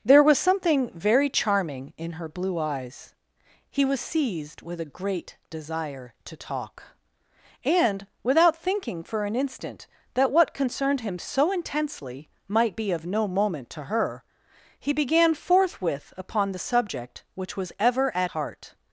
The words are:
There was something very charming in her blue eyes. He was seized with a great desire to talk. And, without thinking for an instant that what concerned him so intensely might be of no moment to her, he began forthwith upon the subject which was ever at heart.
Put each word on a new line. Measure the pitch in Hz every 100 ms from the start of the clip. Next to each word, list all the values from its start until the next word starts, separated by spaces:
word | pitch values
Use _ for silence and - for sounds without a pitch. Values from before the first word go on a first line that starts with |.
There | 214 285
was | 294 285
something | 359 381 349 285 254
very | 170 196 240 285
charming | - 214 202 170 131 139
in | - 165
her | 160 160
blue | 180 185 170
eyes. | 156 139 127 - - _ _ _ _ _ _
He | -
was | 269 269
seized | - 320 269 170 151 -
with | - 170
a | 156
great | - 196 185 - - _
desire | 160 151 160 156 135 123 _
to | -
talk. | 156 - 135 110 - - _ _ _ _ _ _ _
And, | 269 359 247 196 202 _
without | 233 285 339 311
thinking | - 403 247 170
for | 165 214
an | 208
instant | 226 277 - 147 107 - _ _
that | - 262
what | 285 -
concerned | - 262 - 277 277
him | 226 180
so | - - 320
intensely | 370 - 302 302 - 131 131 156 _ -
might | 214 233
be | 175 214
of | 170
no | 160 208 208
moment | 185 208 156 120
to | -
her, | 139 226 156 123 _ _ _ _ _ _
he | -
began | 285 262 330 330
forthwith | 320 - 370 381 - 175 139 - -
upon | - 220 196
the | 185
subject | - 240 214 135 123 - _
which | - 185
was | - 180 -
ever | 233 240 269
at | 185 180
heart. | 160 131 - - _ _